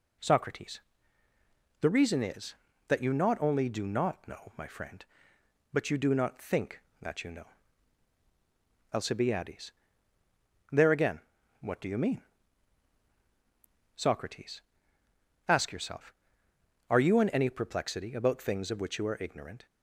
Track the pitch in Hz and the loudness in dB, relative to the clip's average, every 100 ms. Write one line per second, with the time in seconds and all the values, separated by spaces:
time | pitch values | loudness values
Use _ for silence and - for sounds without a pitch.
0 | _ _ - 143 - - - - _ _ | _ _ 4 4 4 -14 -16 -16 _ _
1 | _ _ _ _ _ _ _ _ 151 240 | _ _ _ _ _ _ _ _ 2 4
2 | 262 147 104 - - - _ _ _ 139 | 4 2 -2 -6 -14 -16 _ _ _ 0
3 | 127 135 196 240 151 143 131 110 98 107 | 2 2 2 2 0 2 0 -2 -2 0
4 | 180 - - - - - 76 - 71 98 | -2 -4 -14 -14 -14 -14 -14 -12 -14 -14
5 | - _ _ _ _ _ _ 143 - 143 | -20 _ _ _ _ _ _ -4 0 0
6 | 139 135 127 - - 165 98 - _ _ | 2 2 0 -4 -2 -2 -2 -14 _ _
7 | - - 87 85 - _ _ _ _ _ | -10 -10 -12 -14 -16 _ _ _ _ _
8 | _ _ _ _ _ _ _ _ _ 113 | _ _ _ _ _ _ _ _ _ -6
9 | - 110 123 101 78 - - _ _ _ | -4 0 0 0 -6 -14 -18 _ _ _
10 | _ _ _ _ _ _ _ 139 160 151 | _ _ _ _ _ _ _ 4 6 4
11 | 143 80 _ _ _ _ 104 90 98 101 | 0 -2 _ _ _ _ -8 -6 -4 -2
12 | 202 226 _ _ _ _ _ _ _ _ | 0 -2 _ _ _ _ _ _ _ _
13 | _ _ _ _ _ _ _ _ _ - | _ _ _ _ _ _ _ _ _ -2
14 | 143 110 90 - - - _ _ _ _ | 0 0 -4 -14 -16 -18 _ _ _ _
15 | _ _ _ _ - 165 - - - 85 | _ _ _ _ 2 2 2 -8 -10 -12
16 | - _ _ _ _ _ _ _ _ 120 | -14 _ _ _ _ _ _ _ _ 4
17 | 147 226 214 135 131 - 117 90 - - | 6 6 4 2 0 0 -4 -4 -4 -6
18 | 101 127 123 127 - 98 95 107 92 - | -6 0 0 0 -2 -2 -4 -4 -4 -4
19 | 107 107 92 - 71 113 - _ | -4 -4 -8 -10 -14 -16 -20 _